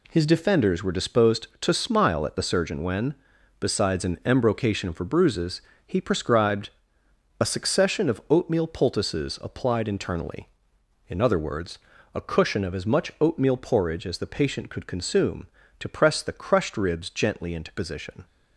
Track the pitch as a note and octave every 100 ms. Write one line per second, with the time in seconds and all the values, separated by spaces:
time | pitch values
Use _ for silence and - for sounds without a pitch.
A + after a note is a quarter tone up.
0 | - E3 D3+ D#3+ - F#3 G#2 E2+ F#2+ F2+
1 | - B2 A#2 A2+ - _ - E3+ - G#3+
2 | E3 D#2+ D2+ - - F#2+ D#2 D2 F2 F#2
3 | B2+ - _ _ _ _ G2 - G2 F#2
4 | F2+ E2+ - C3 A#2 F#2+ B2 G2+ F#2 D#2+
5 | F2+ D#3+ F3+ G#2 F2 - _ _ _ F#3+
6 | - G3 - A2+ G#2 G#2 - _ _ _
7 | _ _ _ _ A#2 - - - F#3+ -
8 | E3+ G#2+ - D#3+ - E3 D#3+ - C3 -
9 | - E2 C#2+ - - - B2+ A#2 G#2+ G2
10 | - F2 - - - _ _ _ _ _
11 | _ F2+ A#2+ F2+ D2+ D2 E2+ - _ -
12 | _ - - - F#3 A2 F#2+ F#2+ F#2+ C#3+
13 | - - D#3 - C3+ B2+ - A#2 E2+ E2
14 | F#2+ E2 - - C#3+ - G#2 - - F2+
15 | - G3+ B2+ D#2 - _ _ _ - -
16 | D#3 - - - - F#3+ - - F#2+ E2+
17 | E2+ - A2 - F2 E2+ D#2 - E2 D#2
18 | - - - _ _